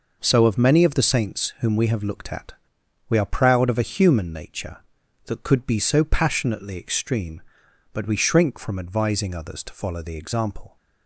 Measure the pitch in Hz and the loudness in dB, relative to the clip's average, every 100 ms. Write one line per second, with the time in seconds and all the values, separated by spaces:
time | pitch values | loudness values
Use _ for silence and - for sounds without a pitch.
0 | _ _ - 123 113 107 123 156 175 - | _ _ 0 4 4 4 4 6 4 2
1 | - 123 104 - - - 113 107 113 113 | 2 0 -2 -6 -10 -4 -2 2 0 0
2 | 101 101 - 82 - - _ _ _ _ | -4 -6 -10 -10 -12 -20 _ _ _ _
3 | _ 110 101 - 127 127 123 117 113 - | _ 0 0 2 4 4 2 0 -4 2
4 | 190 120 85 80 80 - - - _ _ | 4 4 0 -10 -12 -12 -12 -16 _ _
5 | _ _ - 113 - 135 - 110 - 147 | _ _ -10 -8 0 0 2 -2 2 0
6 | 156 - 160 - 127 107 101 92 - - | 2 2 2 0 -2 -4 -8 -12 -6 -8
7 | - 120 85 80 - _ _ _ _ 110 | -4 -4 -4 -12 -18 _ _ _ _ -8
8 | 101 107 - 165 165 - - 98 87 107 | -4 -2 2 2 2 -2 -8 -8 -4 -2
9 | 107 104 98 85 80 - - - 98 85 | 0 -2 -4 -8 -10 -12 -14 -8 -6 -6
10 | 82 80 71 117 110 - - _ _ _ | -8 -10 -6 -4 -4 -6 -14 _ _ _